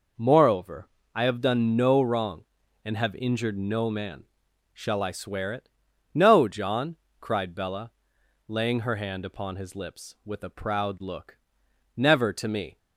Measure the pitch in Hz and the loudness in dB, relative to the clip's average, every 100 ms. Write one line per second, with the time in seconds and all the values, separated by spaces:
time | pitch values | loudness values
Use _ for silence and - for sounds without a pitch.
0 | _ - 117 156 139 95 90 73 - _ | _ -4 4 6 6 4 -4 -16 -16 _
1 | _ 110 123 120 131 123 113 113 127 135 | _ -2 0 2 2 2 2 4 6 4
2 | 123 117 107 80 _ _ _ _ 107 107 | 4 0 -2 -6 _ _ _ _ -8 -2
3 | 113 92 127 120 117 98 98 113 113 107 | -4 -2 -2 0 -2 -2 -2 -2 -2 -4
4 | 104 73 - _ _ _ _ - - 104 | -6 -12 -20 _ _ _ _ -10 -4 -2
5 | 95 - - 98 95 123 _ _ _ _ | -4 -6 -8 -6 -6 -8 _ _ _ _
6 | _ 139 202 208 110 95 98 110 151 165 | _ 4 8 8 4 -2 -2 -2 -4 -10
7 | _ _ - 107 95 87 92 98 113 _ | _ _ -4 -2 -2 -6 -6 -6 -10 _
8 | _ _ _ _ - 110 117 120 113 107 | _ _ _ _ -8 -2 0 0 -2 -4
9 | 101 95 92 - 98 92 92 98 87 - | -4 -6 -8 -8 -8 -6 -10 -10 -10 -12
10 | - - 104 104 95 - 110 104 101 95 | -20 -18 -12 -10 -10 -8 -4 -2 -2 -4
11 | 95 82 - _ _ _ _ _ _ - | -8 -10 -12 _ _ _ _ _ _ 0
12 | 135 151 113 - 110 107 78 _ _ | 4 4 2 -2 -4 -4 -6 _ _